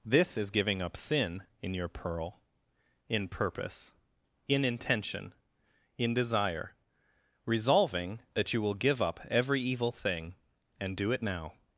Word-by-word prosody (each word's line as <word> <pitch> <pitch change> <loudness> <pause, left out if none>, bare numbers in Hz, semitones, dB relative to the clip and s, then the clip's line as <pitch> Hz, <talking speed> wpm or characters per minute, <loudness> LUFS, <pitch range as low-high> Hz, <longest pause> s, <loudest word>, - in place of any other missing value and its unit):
This 170 +11 +5
is 105 -3 -1
giving 100 -2 +2
up 85 -1 -4
sin 100 - +1 0.2
in 95 +1 -4
your 90 -1 -2
pearl, 85 -1 -7 0.7
in 110 -4 0
purpose, - - -4 0.5
in 140 -1 +4
intention, 120 -3 -1 0.6
in 115 0 +1
desire, 110 -8 +1 0.7
resolving 115 - +3
that 105 -2 +1
you 115 -3 +1
will 105 -1 +1
give 130 +6 +3
up 85 -5 0
every 130 +3 +3
evil 125 -1 0
thing, 85 -7 -3 0.5
and 95 -1 -4
DO 100 +3 +1
IT 125 -2 0
NOW. 90 -8 -4
105 Hz, 140 wpm, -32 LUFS, 95-125 Hz, 0.7 s, This